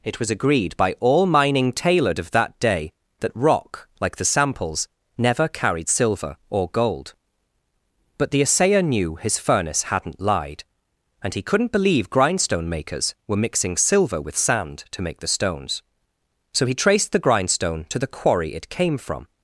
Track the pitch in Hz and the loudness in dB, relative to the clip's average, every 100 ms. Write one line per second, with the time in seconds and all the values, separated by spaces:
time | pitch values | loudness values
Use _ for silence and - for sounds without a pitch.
0 | 113 - 110 104 135 143 87 - 92 - | -8 -6 -4 0 2 2 0 0 0 2
1 | 120 151 190 151 143 139 127 - 175 180 | 4 4 4 4 4 2 2 0 2 2
2 | 113 85 87 113 113 _ 117 90 78 _ | 2 0 0 0 0 _ 0 0 -4 _
3 | _ _ - 110 147 120 - - - _ | _ _ -8 0 2 2 -2 -20 -20 _
4 | 95 - - 147 139 - 85 78 - _ | -4 -2 -2 0 0 -2 -6 -6 -8 _
5 | _ - 120 120 160 - 113 85 82 - | _ -2 0 2 -2 0 -2 -2 -2 0
6 | 117 98 73 - _ 104 90 113 120 76 | 0 0 -6 -10 _ -4 -2 0 0 -2
7 | - _ _ _ _ _ _ _ _ _ | -10 _ _ _ _ _ _ _ _ _
8 | _ - - 139 139 - 185 202 170 117 | _ -4 0 2 2 2 4 4 2 2
9 | 85 80 110 - - 113 80 - - 95 | 0 -2 -4 -2 2 2 2 -4 -2 -4
10 | 90 - 98 95 73 76 - _ _ _ | -4 -4 0 0 -2 -12 -18 _ _ _
11 | _ _ 101 101 - 202 233 208 196 151 | _ _ -6 -6 0 0 0 2 2 2
12 | 95 131 139 190 - 90 82 82 - 73 | 2 2 2 2 0 -2 -2 -6 -6 -6
13 | - - - 104 113 - 92 87 - 202 | -6 -8 -4 -2 0 -2 -2 0 2 2
14 | 156 85 73 - - 117 80 - - - | 2 -2 -4 -2 0 0 -2 -12 -14 -6
15 | 87 - 80 - 98 76 65 - _ _ | -6 -6 -6 -2 -2 -4 -8 -10 _ _
16 | _ _ _ _ _ - 127 131 202 202 | _ _ _ _ _ -2 -2 2 2 2
17 | - 196 143 110 92 - 87 80 82 - | 2 0 4 2 2 0 0 -4 -6 -6
18 | 135 - 156 98 80 82 - - 180 139 | -6 0 2 2 0 -6 -10 -2 -2 -2
19 | - 69 - _ | -6 -10 -10 _